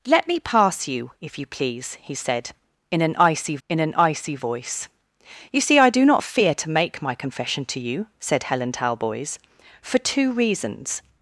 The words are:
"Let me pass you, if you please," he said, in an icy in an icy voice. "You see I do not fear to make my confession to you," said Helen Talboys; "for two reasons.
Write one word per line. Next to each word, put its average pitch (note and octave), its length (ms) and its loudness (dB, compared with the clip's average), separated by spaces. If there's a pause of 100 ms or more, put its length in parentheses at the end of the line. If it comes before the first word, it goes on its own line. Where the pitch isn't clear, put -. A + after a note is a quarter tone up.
"Let D#4+ 200 4
me F4 120 -2
pass - 480 2
you, B2 240 -6 (100)
if - 160 -14
you C#3+ 80 -8
please," B2+ 560 -6
he - 140 -12
said, A#2+ 360 -4 (380)
in E3 120 2
an D#3 160 2
icy D#3+ 500 2
in E3 120 -2
an D#3 160 0
icy D#3+ 400 0
voice. A#2+ 520 -8 (640)
"You C#4 80 0
see D4 180 4
I C4 120 8
do C4 160 4
not C#4 160 6
fear F3+ 320 2
to - 160 -6
make D#3+ 320 0
my C3 120 -4
confession C3 520 -6
to - 140 -8
you," C3 260 -6 (140)
said - 240 -2
Helen B2+ 280 -4
Talboys; A#2+ 680 -4 (440)
"for - 160 -2
two C4 340 0
reasons. E3 680 -2 (200)